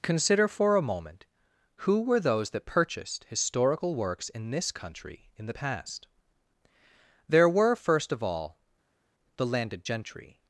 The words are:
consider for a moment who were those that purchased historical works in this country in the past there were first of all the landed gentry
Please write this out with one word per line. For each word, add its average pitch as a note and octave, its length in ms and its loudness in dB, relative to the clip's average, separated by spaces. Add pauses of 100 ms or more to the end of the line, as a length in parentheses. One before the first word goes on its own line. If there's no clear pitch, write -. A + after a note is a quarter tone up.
consider G3 460 2
for G#3 300 2
a F#3+ 40 4
moment F2+ 460 -6 (500)
who G3+ 240 2
were A#3+ 180 2
those A2+ 320 2
that G#2+ 140 -6
purchased - 640 -2
historical C3+ 720 0
works F#2+ 320 -4
in A2+ 220 -8
this D#3 200 -4
country - 640 -14
in A2 120 -12
the A2+ 60 -8
past - 560 -8 (1200)
there E3 200 6
were G#3+ 280 4
first - 360 0
of A#2+ 100 -4
all D#2+ 360 -4 (800)
the B2+ 100 -2
landed A2+ 380 -4
gentry - 560 -8 (120)